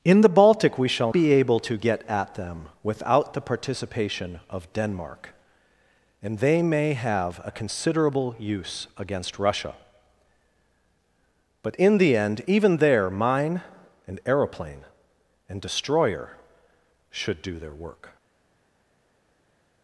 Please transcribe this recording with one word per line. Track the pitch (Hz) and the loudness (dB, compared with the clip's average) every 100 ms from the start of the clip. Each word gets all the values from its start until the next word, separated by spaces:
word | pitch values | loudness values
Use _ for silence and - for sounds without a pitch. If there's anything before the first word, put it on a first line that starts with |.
In | 170 196 | 6 8
the | 214 | 8
Baltic | 175 208 214 151 - | 8 8 6 2 2
we | 127 | -2
shall | - 117 | 0 0
be | 113 156 | 2 4
able | 139 127 113 | 4 4 0
to | - 110 | 0 -2
get | 113 107 - | 0 -2 -2
at | 104 95 | -4 -4
them | - 87 82 80 _ | -8 -12 -12 -16 _
without | 104 107 - 127 - | -8 -6 2 2 2
the | 139 | -8
participation | - 120 - 127 117 - 104 - 90 87 - | -6 -6 -4 -8 -8 -4 -4 -6 -10 -12 -12
of | 92 85 | -14 -8
Denmark, | 107 107 92 78 - - _ _ _ _ _ _ _ _ _ | -6 -4 -6 -10 -14 -20 _ _ _ _ _ _ _ _ _
and | 101 107 | -10 -2
they | 131 165 | 0 2
may | 170 151 151 | 2 0 0
have | 135 120 101 90 90 | -2 -2 -2 -4 -8
a | 104 | -14
considerable | - 107 - 165 160 151 135 127 117 | -10 -10 -4 -2 0 0 0 -4 -6
use | 104 101 87 - - - | -6 -6 -6 -14 -14 -14
against | 95 95 90 - | -8 -8 -8 0
Russia. | 101 104 78 - _ _ _ _ _ _ _ _ _ _ _ _ _ _ _ _ _ _ | 0 0 -8 -14 _ _ _ _ _ _ _ _ _ _ _ _ _ _ _ _ _ _
But | 113 - | -10 2
in | 190 214 | 4 6
the | 180 113 | 4 4
end | 104 107 - | 2 -2 0
even | 208 202 165 | 2 2 4
there | 151 120 95 | 4 4 2
mine | 98 117 131 151 175 - - - _ - | 0 0 0 -2 -6 -10 -20 -20 _ -16
and | 95 - | -10 -2
aeroplane | 143 113 - 80 69 - _ _ _ _ _ _ | 0 0 -4 -12 -14 -20 _ _ _ _ _ _
and | 98 | -12
destroyer | 90 - - 156 135 78 58 - _ _ _ _ _ _ _ | -8 -8 -2 0 0 -2 -10 -18 _ _ _ _ _ _ _
should | - - 87 | -10 -8 -8
do | 95 85 | -10 -12
their | 78 | -14
work. | 76 82 - - _ _ _ _ _ _ _ _ _ _ _ _ _ _ _ _ _ | -14 -16 -18 -20 _ _ _ _ _ _ _ _ _ _ _ _ _ _ _ _ _